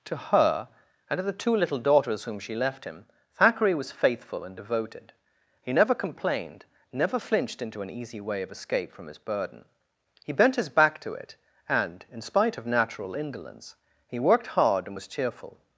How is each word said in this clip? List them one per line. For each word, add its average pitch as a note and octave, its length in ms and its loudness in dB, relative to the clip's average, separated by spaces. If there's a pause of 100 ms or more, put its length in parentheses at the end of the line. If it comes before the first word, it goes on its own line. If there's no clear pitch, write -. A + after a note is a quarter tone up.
To D3+ 120 -4
her, G#2+ 500 4 (420)
and D3 100 -2
to F#3 40 -6
the G3 140 -4
two A#3 180 2
little E3 240 0
daughters C3 440 4
whom G#2 160 -8
she A2 160 -8
left C3 300 -4
him, E2+ 200 -12 (280)
Thackeray A3 400 4
was C#3+ 180 -4
faithful A#2 520 0
and F#2 120 -12
devoted. A2 580 -6 (480)
He B2+ 120 -4
never G#3+ 200 4
complained, C#3 720 -6 (260)
never F#3 280 -2
flinched E3 420 -2
into A2 200 -8
an F#2+ 80 -6
easy A2+ 300 -10
way G2+ 220 -4
of F#2+ 100 -8
escape F#2 400 -4
from F2+ 160 -14
his D2+ 100 -14
burden. G2+ 480 -6 (600)
He D3 80 -8
bent B3 240 4
his E3+ 120 -2
back D#3 320 4
to G2 120 -8
it, - 220 -12 (340)
and, G2 420 -2
in A#2 100 -12
spite G#3+ 360 0
of A2+ 80 -12
natural A2+ 500 0
indolence, G2+ 600 -10 (320)
he B2 120 -6
worked F#3 380 4
hard G2+ 300 4
and G2 100 -10
was F#2+ 120 -10
cheerful. - 520 -6 (180)